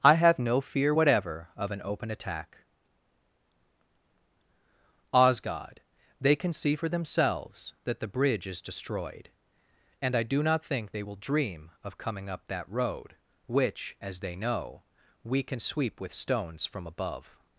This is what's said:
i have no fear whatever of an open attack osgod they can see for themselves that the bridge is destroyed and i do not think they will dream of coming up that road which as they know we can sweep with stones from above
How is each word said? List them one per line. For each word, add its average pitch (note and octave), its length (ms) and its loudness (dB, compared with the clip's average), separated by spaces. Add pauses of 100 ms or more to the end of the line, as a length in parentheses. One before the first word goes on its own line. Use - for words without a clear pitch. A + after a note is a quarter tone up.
i D3 120 10
have E3+ 240 6
no B2 220 2
fear C#3+ 340 0
whatever G#2 640 2
of G2+ 160 -2
an G2 100 -6
open G#2+ 280 -6
attack F2 480 -6 (2500)
osgod B2 680 4 (400)
they C#3 160 4
can F3 160 -2
see D3 240 0
for D#3+ 140 -2
themselves D#3 880 -2 (100)
that A#2+ 160 -4
the A2 80 -4
bridge B2 380 0
is F#2 140 -6
destroyed - 680 -6 (720)
and B2+ 120 0
i A#2 80 2
do C3+ 200 2
not D#3+ 220 2
think A2+ 260 -4
they G#2+ 120 -4
will G#2 140 -6
dream G2+ 560 -2 (140)
of G2+ 140 -8
coming G2+ 300 -6
up F#2+ 200 -8
that F2+ 200 -6
road G2 460 -4 (320)
which B2 540 0
as G2 200 -6
they F2+ 140 -6
know F2+ 480 -4 (400)
we C3 200 0
can - 180 -6
sweep - 400 -2
with F#2 120 -6
stones F2 540 -2
from F2+ 200 -8
above E2 500 -8 (220)